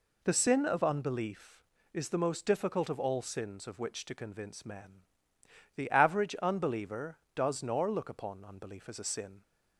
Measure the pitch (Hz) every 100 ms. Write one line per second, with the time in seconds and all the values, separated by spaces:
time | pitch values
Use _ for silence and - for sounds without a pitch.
0 | _ _ - 170 - 262 285 170 160 147
1 | 135 123 110 98 - - _ _ _ 175
2 | - 175 170 160 - 202 190 185 165 139
3 | 135 131 - - 107 98 113 101 117 -
4 | - 127 113 101 101 - 110 101 98 95
5 | _ _ _ _ _ - - - 139 139
6 | 156 196 208 - 180 190 165 113 98 107
7 | 156 - _ - 135 135 123 123 185 202
8 | - - 104 98 104 98 98 98 - 110
9 | 101 - 101 98 _ _ _